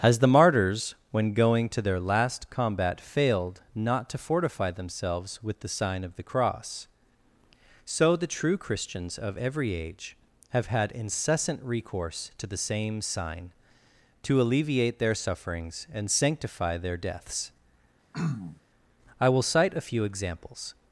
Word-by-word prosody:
As 115 +1 +8
the 135 - +6
martyrs, 120 - +7 0.2
when 110 0 +1
going 115 +1 +4
to 120 - -2
their 95 -4 0
last 115 +6 +1
combat, 100 -8 -1
failed 95 -11 0
not 120 +3 -1
to 135 - -5
fortify 155 - -1
themselves 90 +1 -6
with 105 -1 -6
the - - -9
Sign 95 -3 -2
of 90 -1 -10
the - - -11
Cross, - - -2 1.0
so 160 +2 +5
the 175 0 -2
true 165 +2 0
Christians 95 - -5
of 100 -4 -6
every 125 -4 -2
age 80 +4 -10 0.4
have 125 -2 +2
had 105 -1 0
incessant 150 - 0
recourse 110 - -5
to - - -7
the - - -8
same 110 0 -2
sign, 90 -3 -5 0.7
to 135 -2 +4
alleviate 125 -1 +2
their 110 -1 +2
sufferings 85 -4 -5
and 105 -2 -5
sanctify 100 - +1
their 90 0 -5
deaths. - - -5 1.7
I 130 - +7
will 130 0 +5
cite 165 +5 +4
a - - -1
few 115 -6 -2
examples. 100 -4 -7
110 Hz, 140 wpm, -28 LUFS, 95-130 Hz, 1.7 s, As